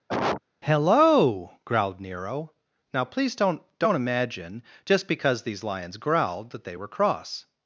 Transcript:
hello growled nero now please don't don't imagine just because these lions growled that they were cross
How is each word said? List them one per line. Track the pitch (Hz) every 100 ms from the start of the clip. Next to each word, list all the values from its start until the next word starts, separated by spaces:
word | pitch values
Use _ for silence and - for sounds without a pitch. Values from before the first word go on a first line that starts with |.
| _ - - - _ _
hello | - 151 156 247 320 294 147 98 87 _
growled | - 117 98 92
nero | 95 90 95 139 160 _ _ _ _
now | 135
please | 127 - 269
don't | - 196 160 _ _
don't | 170
imagine | 165 123 123 123 92 85 110 - -
just | - 190 190
because | 156 143 120
these | 120 101
lions | 107 95 87
growled | 104 147 165 113 90 113
that | 120
they | -
were | 87 101
cross | - 202 90 80 - _ _